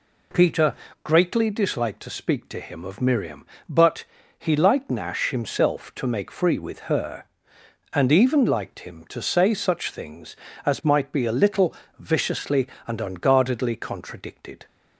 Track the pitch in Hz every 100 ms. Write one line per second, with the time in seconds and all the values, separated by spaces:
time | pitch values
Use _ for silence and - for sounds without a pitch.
0 | _ _ _ - 180 - 156 - - -
1 | - 160 180 226 220 214 202 - 117 -
2 | - - - 135 _ 98 - 85 90 101
3 | 127 120 87 71 - - - 143 165 -
4 | - _ _ _ - 151 175 262 - 117
5 | 87 85 - 123 113 - 147 78 - -
6 | 127 113 92 - 175 117 82 78 - 143
7 | 76 - - _ _ _ - _ _ 147
8 | 127 160 254 294 208 117 92 - 92 82
9 | 76 113 - 175 196 214 - 170 - -
10 | 78 80 - - - - - 139 151 147
11 | 139 147 117 120 202 202 175 - - -
12 | 92 160 - - - 139 127 - - 110
13 | 98 92 139 135 123 120 123 113 - 98
14 | - 104 85 _ - - - _ _